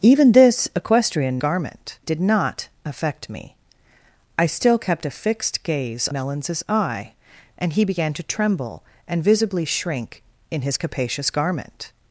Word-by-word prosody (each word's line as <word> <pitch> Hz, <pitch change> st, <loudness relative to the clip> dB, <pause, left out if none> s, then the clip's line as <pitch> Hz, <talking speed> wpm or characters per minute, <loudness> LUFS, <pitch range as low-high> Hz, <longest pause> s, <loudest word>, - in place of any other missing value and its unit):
Even 265 Hz, +3 st, +9 dB
this 250 Hz, 0 st, +8 dB
equestrian 175 Hz, -, +2 dB
garment 150 Hz, +5 st, -4 dB
did 160 Hz, 0 st, -4 dB
not 205 Hz, +1 st, 0 dB, 0.2 s
affect 150 Hz, 0 st, -5 dB
me. -, -, -13 dB, 0.8 s
I 170 Hz, -, +4 dB
still 235 Hz, +9 st, +3 dB
kept 175 Hz, -7 st, -3 dB
a -, -, -2 dB
fixed 220 Hz, -, -2 dB
gaze 130 Hz, -7 st, -2 dB
Melons's 145 Hz, +5 st, -4 dB
eye, 215 Hz, 0 st, -1 dB, 0.4 s
and 175 Hz, -3 st, -3 dB
he 215 Hz, -, +3 dB
began 170 Hz, -6 st, -1 dB
to 175 Hz, -, -8 dB
tremble 195 Hz, -, -2 dB, 0.2 s
and 170 Hz, -2 st, -2 dB
visibly 205 Hz, -4 st, +2 dB
shrink 145 Hz, -7 st, -4 dB, 0.3 s
in 160 Hz, -3 st, -3 dB
his 135 Hz, 0 st, -1 dB
capacious 140 Hz, -3 st, -2 dB
garment. 150 Hz, 0 st, -4 dB
170 Hz, 140 wpm, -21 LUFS, 145-215 Hz, 0.8 s, Even